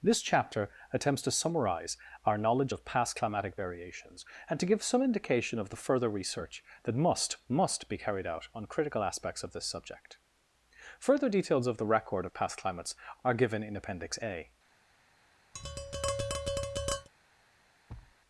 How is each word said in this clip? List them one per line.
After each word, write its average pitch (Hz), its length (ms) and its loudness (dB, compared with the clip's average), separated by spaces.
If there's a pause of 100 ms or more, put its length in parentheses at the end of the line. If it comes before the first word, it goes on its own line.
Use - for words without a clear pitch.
This 220 180 6
chapter 113 500 2 (220)
attempts 139 300 2
to 139 80 2
summarize 104 640 0 (300)
our 107 120 6
knowledge 120 360 4
of - 140 -4
past - 320 2
climatic 104 400 -2
variations 87 720 -8 (220)
and 156 120 -2
to 180 60 2
give 202 160 2
some 247 180 2
indication 151 580 2
of 98 120 -4
the - 60 -10
further 123 340 2
research 95 520 -6 (200)
that 113 120 0
must 156 420 2 (120)
must 151 400 0
be 104 80 -4
carried 95 300 -4
out 82 280 -6
on 107 120 -10
critical 143 360 0
aspects - 400 -4
of 92 100 -10
this - 120 -8
subject. - 540 -10 (840)
Further 277 300 4
details 156 360 4
of 117 120 0
the 110 80 0
record 104 400 2
of 90 100 -8
past - 240 -4
climates 90 380 -6 (280)
are 127 100 4
given 110 280 2
in 107 140 -6
Appendix - 460 -6
A. 92 320 -6 (3750)